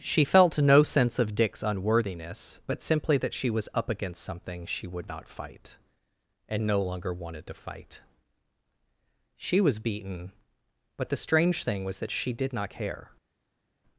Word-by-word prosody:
She 150 - +3
felt 180 +1 +6
no 145 0 +8
sense 130 -5 +3
of 105 -4 0
Dick's 110 -1 +1
unworthiness, 100 -4 -2
but - - -4
simply 155 -2 +3
that - - -3
she 125 - -1
was 110 -1 -2
up 115 - -1
against 95 -5 -3
something 90 -1 -7
she 90 - -5
would 90 -1 -9
not - - -10
fight, - - -13 0.7
and 110 0 -2
no 105 -2 +1
longer 90 -1 -4
wanted 85 -3 -11
to - - -10
fight. - - -10 1.3
She 190 - +1
was 145 - +3
beaten, 95 -5 -7 0.7
but - - -5
the - - 0
strange 165 +2 +3
thing 100 -2 -3
was 95 0 -4
that 110 - -6
she 125 - -2
did 135 +3 -3
not 105 -5 -5
care. - - -8
105 Hz, 165 wpm, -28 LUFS, 95-135 Hz, 1.3 s, no